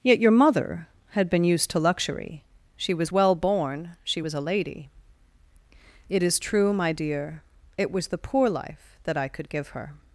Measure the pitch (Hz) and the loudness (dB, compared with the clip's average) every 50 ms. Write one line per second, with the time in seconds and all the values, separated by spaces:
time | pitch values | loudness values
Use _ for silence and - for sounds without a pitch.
0 | _ 254 240 - 226 220 220 240 277 311 240 165 - - - 170 160 _ _ _ | _ 4 4 6 6 6 6 8 6 6 4 2 -2 -2 -8 -10 -12 _ _ _
1 | _ _ - 208 190 170 - 170 170 175 175 160 - - - 170 156 170 180 - | _ _ -2 -2 0 2 2 2 4 4 2 2 0 -2 -2 2 2 2 0 0
2 | - - 139 - - - 165 147 _ _ _ _ _ _ _ - - - 185 160 | -4 -6 -6 -8 -10 -12 -14 -16 _ _ _ _ _ _ _ -8 -4 -4 -2 -2
3 | 170 160 180 190 196 190 185 160 185 185 208 196 151 135 139 147 170 170 170 _ | -2 0 2 4 4 4 4 2 2 0 0 0 0 -2 -6 -8 -12 -14 -18 _
4 | _ - - 175 160 160 151 147 139 160 190 208 170 147 - - 143 135 _ - | _ -6 -6 -4 -4 -4 -4 -4 -4 -2 -2 -2 -4 -4 -8 -14 -16 -18 _ -20
5 | _ - - _ _ _ _ _ - _ _ - _ _ - - _ - - - | _ -20 -20 _ _ _ _ _ -20 _ _ -20 _ _ -20 -20 _ -20 -20 -20
6 | - - 185 190 180 175 170 - - - - 208 202 202 202 196 175 165 156 156 | -8 -2 0 2 2 2 0 -2 -4 0 2 2 2 2 2 2 0 0 -2 -2
7 | 160 151 147 143 143 156 160 156 _ _ _ - - - _ - 196 - 185 190 | -4 -4 -4 -4 -6 -8 -12 -16 _ _ _ -20 -20 -12 _ -4 -4 -2 -2 -4
8 | 165 - - 170 - - - 269 262 226 175 135 - - 151 - - - - _ | -4 -4 -8 -8 -6 -2 2 2 2 2 0 -2 -6 -10 -16 -18 -20 -20 -20 _
9 | - - 156 151 135 135 - - 147 - - 147 139 - - 131 117 143 147 147 | -6 -4 -2 -2 -4 -4 -6 -12 -10 -6 -6 -6 -6 -6 -10 -12 -12 -12 -16 -20
10 | _ _ | _ _